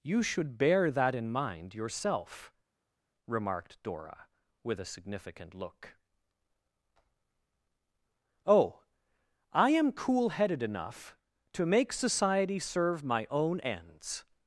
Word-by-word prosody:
'You 210 - +1
should 155 - -2
bear 175 +6 +5
that 130 -2 +2
in 115 -3 -5
mind 105 - -5
yourself' 110 +1 -4 0.8
remarked 100 -6 -4
Dora, - - -10 0.4
with - - -4
a - - -8
significant 100 -2 -12
look. - - -13 2.5
'Oh, - - +5 0.7
I 245 - +6
am 310 -3 +4
cool 250 -2 +1
headed 180 - 0
enough 105 -5 -8 0.4
to 175 - -1
make 225 +10 +4
society 195 -5 +2
serve 175 -3 -1
my 115 -4 -1
own 160 +5 0
ends. 85 - -7
145 Hz, 110 wpm, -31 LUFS, -, 2.5 s, I